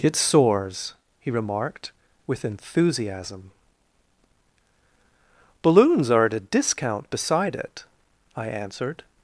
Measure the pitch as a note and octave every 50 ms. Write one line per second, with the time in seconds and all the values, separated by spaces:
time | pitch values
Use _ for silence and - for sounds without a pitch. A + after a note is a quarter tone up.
0 | - D#3 - - - - - D#3 C3 A2+ G2+ G2 G2 F#2+ F#2 - - - - _
1 | _ _ _ _ _ C#3 A#2 A#2 A2 G2+ G2+ G#2 A#2 D3+ - - - - _ _
2 | _ _ _ _ _ - C3 - - A2+ G#2+ - - - - D#3+ E3+ F3 C#3 B2
3 | A2+ G2+ G2 F#2+ F2+ - G2+ F#2+ G2 F#2+ _ _ _ _ _ _ _ _ _ _
4 | _ _ _ _ _ _ _ _ _ _ _ _ _ _ _ _ _ _ _ _
5 | _ _ _ _ _ _ _ _ _ _ _ _ - D#3+ E3 F#3+ B3 D#4+ F4 A#3+
6 | C#3+ A#2 A#2+ A2+ A2+ A2 G#2+ A2 G2 - - B3+ C#4 - - - D3 A#2+ G#2+ G#2
7 | - _ - G#2 - - D#3+ E3 G3 F#3+ - - - - _ - - _ _ _
8 | _ _ _ _ _ _ _ B2 A2+ A2 G#2+ G#2 G#2 G2 - - B2+ C3 E3 -
9 | - _ _ _